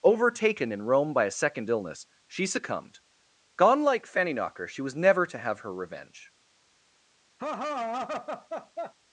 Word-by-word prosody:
Overtaken 220 - +4
in 100 -1 -6
Rome 135 +7 +3
by - - +4
a 100 - -2
second 145 -5 -1
illness, 110 -5 -3 0.2
she 185 - -2
succumbed; 190 - -5 0.6
gone 280 +3 +7
like 270 -6 +2
Fanny 180 -4 +1
Knocker, - - -5
she - - -10
was 135 0 -6
never 180 +1 +5
to 135 - -11
have 105 -3 -4
her 95 -4 -10
revenge. 90 -1 -12
150 Hz, 130 wpm, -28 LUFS, -, 0.6 s, gone